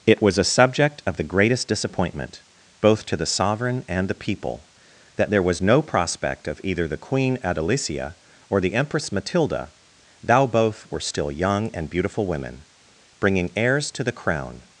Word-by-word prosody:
It 110 Hz, -, +7 dB
was 100 Hz, -3 st, +4 dB
a -, -, +5 dB
subject 130 Hz, +9 st, +4 dB
of 100 Hz, -, -3 dB
the 85 Hz, -, -2 dB
greatest 110 Hz, +10 st, +3 dB
disappointment, 100 Hz, -, -3 dB, 0.4 s
both 105 Hz, 0 st, +5 dB
to -, -, -3 dB
the -, -, -3 dB
sovereign 125 Hz, +6 st, 0 dB
and 90 Hz, +2 st, -2 dB
the -, -, -3 dB
people, -, -, -6 dB, 0.5 s
that -, -, +1 dB
there 100 Hz, -2 st, +4 dB
was 90 Hz, 0 st, 0 dB
no 115 Hz, +11 st, +5 dB
prospect 85 Hz, -, -2 dB
of -, -, -6 dB
either 90 Hz, -3 st, -2 dB
the 80 Hz, -1 st, -6 dB
queen 130 Hz, -1 st, 0 dB
Adelicia, 80 Hz, -, -2 dB, 0.3 s
or 100 Hz, -, +3 dB
the 95 Hz, -2 st, -1 dB
empress 150 Hz, +2 st, -1 dB
Matilda 95 Hz, -2 st, -1 dB, 0.5 s
(thou 120 Hz, +5 st, +5 dB
both 110 Hz, -2 st, 0 dB
were -, -, -6 dB
still 75 Hz, -, -3 dB
young 100 Hz, +8 st, 0 dB
and 80 Hz, -4 st, -7 dB
beautiful 100 Hz, +6 st, -2 dB
women) 70 Hz, -9 st, -7 dB, 0.5 s
bringing 95 Hz, -3 st, +1 dB
heirs 135 Hz, +7 st, +2 dB
to 135 Hz, -, -5 dB
the 125 Hz, -, -1 dB
crown. 65 Hz, -, -5 dB
100 Hz, 170 wpm, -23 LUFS, 90-125 Hz, 0.5 s, It